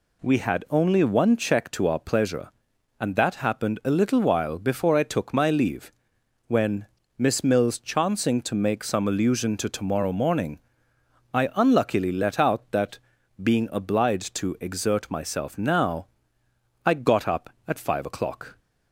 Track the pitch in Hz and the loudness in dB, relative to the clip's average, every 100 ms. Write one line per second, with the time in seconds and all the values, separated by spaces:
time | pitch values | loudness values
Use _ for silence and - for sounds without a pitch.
0 | _ _ 123 131 113 90 - 151 175 190 | _ _ -2 0 0 -4 0 0 2 2
1 | 139 104 190 233 - 127 - - 90 80 | 2 4 2 2 2 0 0 0 0 0
2 | - 113 101 82 - _ _ _ _ _ | 0 0 0 -4 -12 _ _ _ _ _
3 | 104 101 147 - 127 - 110 110 131 151 | -2 0 0 0 -4 -2 -2 -2 -2 0
4 | 202 262 165 85 78 82 113 127 175 151 | 2 2 2 2 0 -2 -4 0 0 0
5 | 151 - - 127 156 151 107 65 - _ | 0 -4 -2 0 0 2 0 -2 -14 _
6 | _ _ _ _ _ 117 107 101 104 _ | _ _ _ _ _ 0 0 -2 -8 _
7 | _ - 131 - 135 127 120 - - - | _ -2 0 0 2 4 2 -2 -4 -2
8 | 175 202 - 123 - 107 104 104 - 110 | 0 -2 0 -2 -2 0 0 -2 -2 -2
9 | 101 98 113 123 113 104 107 - 98 101 | 0 2 2 2 -2 -2 -6 -6 -2 -2
10 | 98 92 147 165 82 76 _ _ _ _ | -2 -2 0 -2 -4 -10 _ _ _ _
11 | _ _ _ 127 131 - 254 220 - 104 | _ _ _ -2 -2 2 4 4 4 0
12 | 92 92 104 - 143 110 _ 104 101 - | 0 0 0 2 2 0 _ -2 -2 -6
13 | _ _ _ - 98 113 113 104 95 104 | _ _ _ -2 2 2 2 -4 -2 0
14 | 123 98 - - 95 - 90 92 107 104 | 2 0 -6 -6 -6 -4 -8 -2 0 0
15 | - 80 - - 71 - 113 175 110 82 | -2 -8 -6 -6 -6 -4 0 0 0 -2
16 | - _ _ _ _ _ _ _ - 156 | -10 _ _ _ _ _ _ _ 0 2
17 | 123 107 - 82 - _ - 156 - 73 | 2 2 2 -4 -6 _ -10 -8 -4 -4
18 | 69 - 73 - - - _ _ _ | -4 -6 -6 -6 -16 -20 _ _ _